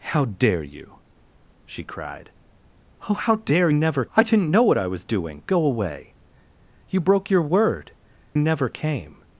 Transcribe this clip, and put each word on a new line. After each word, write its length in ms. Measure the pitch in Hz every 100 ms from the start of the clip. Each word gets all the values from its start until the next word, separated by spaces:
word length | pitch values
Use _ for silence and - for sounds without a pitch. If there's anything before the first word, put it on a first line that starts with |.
"How 220 | - 156
dare 380 | 127 95 117 87
you!" 380 | 73 73 - - _ _ _ _ _ _
she 180 | - -
cried. 480 | 80 - 73 71 - _ _ _ _ _ _ _ -
"Oh! 60 |
how 220 | 202 - 220
dare 320 | 220 180 170
never! 340 | 147 160 143 113 -
I 80 |
didn't 280 | 233 214 160
know 120 | 185
what 140 | 240 123
I 100 | 92
was 180 | 92 -
doing. 380 | 104 82 76 -
Go 200 | 185 151
away! 500 | 117 92 71 - _ - - _ _ _ - -
You 120 | 190
broke 300 | 170 196 196
your 120 | 190
word! 520 | 151 185 214 85 - - _ - - 151
Never 340 | 151 151 123
came!" 560 | - 151 139 76 - _